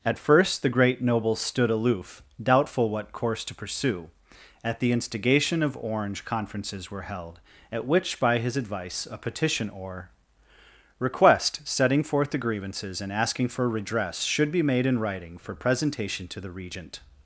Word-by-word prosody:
At 115 -1 0
first 165 +6 +5
the 140 - +4
great 125 0 +4
nobles 115 -2 +1
stood 120 -2 +1
aloof, 110 - -1 0.2
doubtful 130 -3 +3
what 105 0 -6
course 115 -1 -3
to - - -8
pursue. 105 - -3 0.6
At 115 0 -3
the 120 0 +2
instigation 130 - +2
of 145 -3 0
Orange 105 -3 -5
conferences 100 -4 -6
were 100 -1 -9
held, 85 -4 -10 0.3
at 115 0 -5
which, 180 +6 +1
by 120 -2 +4
his 120 +2 -3
advice, 100 -8 -5
a - - -10
petition 155 -9 -1
or 95 -2 -12 0.9
Request, - - +5
setting 135 0 +3
forth 145 -1 0
the 150 - -2
grievances 100 -5 -5
and 100 0 -7
asking 115 +4 0
for 125 0 -2
redress, 110 -5 -3
should 150 0 +2
be 175 - +2
made 130 -4 +2
in 130 -2 +2
writing 95 -5 -6
for - - -11
presentation 125 -8 -1
to - - -10
the 95 -1 -11
regent. 90 -6 -11
115 Hz, 165 wpm, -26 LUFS, 100-130 Hz, 0.9 s, first